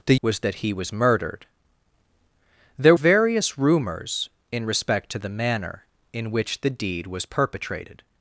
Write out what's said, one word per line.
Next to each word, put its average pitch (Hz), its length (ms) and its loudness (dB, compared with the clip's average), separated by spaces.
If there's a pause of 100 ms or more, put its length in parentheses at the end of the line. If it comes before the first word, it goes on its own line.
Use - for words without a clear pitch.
The 135 160 6
was 113 160 0
that 101 160 -4
he 107 180 -2
was 92 180 -6
murdered. 107 540 0 (1300)
There 151 160 10
various 202 680 2
rumors 135 680 0 (240)
in 117 120 -4
respect 107 460 -2
to 110 80 -6
the 98 100 -6
manner 104 560 -4 (280)
in 113 180 -6
which 113 300 -2
the 139 80 0
deed 92 380 -4
was 92 180 -6
perpetrated. - 800 -6 (180)